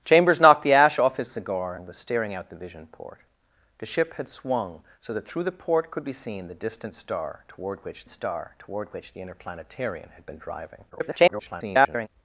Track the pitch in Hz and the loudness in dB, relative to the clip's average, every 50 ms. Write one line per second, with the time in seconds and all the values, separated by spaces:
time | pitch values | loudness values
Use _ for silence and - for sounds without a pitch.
0 | _ - 160 165 180 175 165 - 165 156 147 - - 147 135 139 147 151 - - | _ 6 6 8 8 6 6 8 10 8 8 8 6 4 6 8 8 6 6 4
1 | 127 131 - - 123 - - 113 92 - 98 92 92 90 90 87 90 90 87 - | 2 2 2 -2 -8 -6 -8 -10 -6 -4 -4 -4 -4 -6 -8 -10 -14 -16 -16 -16
2 | - - 120 117 113 104 98 92 87 _ 90 82 90 87 80 80 80 80 - _ | -8 -4 -2 -2 -2 -4 -6 -8 -10 _ -14 -14 -14 -14 -14 -16 -18 -20 -18 _
3 | - - - _ _ _ _ _ _ _ _ _ _ _ _ _ 113 - - 170 | -16 -16 -16 _ _ _ _ _ _ _ _ _ _ _ _ _ -12 -6 -2 -2
4 | 160 165 - - 139 - - - - 131 127 120 104 90 82 80 _ _ _ _ | -2 -2 -4 -12 -12 -12 -14 -14 -6 -4 -2 -2 -4 -6 -10 -16 _ _ _ _
5 | - - 113 107 - - - 165 175 180 175 - - - 165 160 160 160 - 170 | -12 -8 -8 -8 -8 -6 -8 -6 -6 -6 -8 -8 -4 -2 0 0 -2 -4 -10 -10
6 | 143 139 127 - - 120 104 98 90 87 90 85 107 113 - - - 107 - - | -8 -8 -12 -10 -12 -10 -10 -10 -10 -12 -12 -8 -8 -8 -8 -8 -12 -14 -14 -14
7 | - - 104 85 80 71 - - _ - - - 92 98 98 - _ 90 85 - | -8 -8 -6 -6 -6 -8 -10 -14 _ -20 -16 -10 -8 -8 -8 -8 _ -14 -14 -14
8 | - - - _ - 101 85 80 78 - _ _ - - 98 104 104 - - 90 | -18 -20 -14 _ -6 -6 -6 -6 -10 -12 _ _ -16 -10 -8 -8 -8 -8 -12 -14
9 | - - _ 92 92 92 90 _ - 92 87 82 82 _ - - 127 113 90 78 | -14 -14 _ -14 -14 -14 -14 _ -14 -14 -14 -14 -16 _ -10 -8 -6 -6 -6 -8
10 | 82 85 - - _ - 76 78 - 82 82 78 80 78 - - - _ - - | -14 -18 -20 -20 _ -16 -16 -14 -12 -12 -10 -10 -12 -14 -18 -20 -20 _ -10 -8
11 | - - - - 170 180 - - - - - 87 98 104 92 131 135 - - 120 | -8 -8 2 4 4 4 4 0 -10 -10 -12 -10 -8 0 4 4 4 4 2 -6
12 | 110 - _ _ | -6 -8 _ _